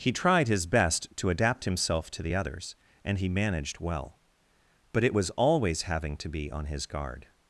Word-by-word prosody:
He 130 - +2
tried 180 0 +4
his 100 -6 +2
best 85 -3 +3
to 95 - 0
adapt 115 +8 +2
himself 85 -4 0
to - - -8
the 80 +2 -3
others, 95 +2 -4 0.3
and 100 0 -1
he 95 0 -1
managed 90 -6 -1
well; 85 -4 -6 0.7
but 115 - +2
it 125 -4 +3
was 100 -4 +2
always 115 - +3
having 80 -4 -4
to - - -8
be 75 -2 -7
on 75 0 -7
his 75 -1 -5
guard. 70 -4 -9
90 Hz, 190 wpm, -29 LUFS, 80-105 Hz, 0.7 s, tried